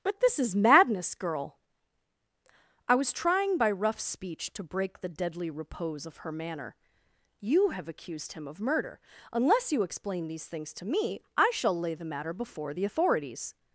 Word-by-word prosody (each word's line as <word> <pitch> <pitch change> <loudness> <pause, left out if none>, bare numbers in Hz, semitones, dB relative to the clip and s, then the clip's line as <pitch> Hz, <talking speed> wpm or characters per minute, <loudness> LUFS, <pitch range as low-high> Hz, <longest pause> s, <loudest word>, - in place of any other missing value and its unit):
"But 395 +1 -2
this - - +4
is 240 -8 0
madness, 220 - +7
girl." 160 -6 -5 1.3
I 245 - +9
was 255 0 +1
trying 375 +2 +2
by 220 -8 +4
rough 215 +2 -1
speech 180 -4 -5
to 200 - -7
break 190 +3 -4
the 180 - -5
deadly 175 0 -5
repose 160 0 -7
of 160 - -13
her 160 - -8
manner. 160 -5 -8 0.6
"You 345 - +4
have 155 - -8
accused 160 -1 -9
him 150 -3 -10
of 150 +7 -13
murder. 315 - -1 0.3
Unless 335 - +3
you 235 -9 +3
explain 180 -1 -5
these 160 0 -8
things 155 -2 -8
to 180 - -11
me 415 - -1
I 460 - +6
shall 175 - +1
lay 170 -1 -2
the 170 - -12
matter 160 +1 -5
before 155 -9 -7
the 185 +6 -1
authorities." 200 - 0
185 Hz, 175 wpm, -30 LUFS, 160-250 Hz, 1.3 s, I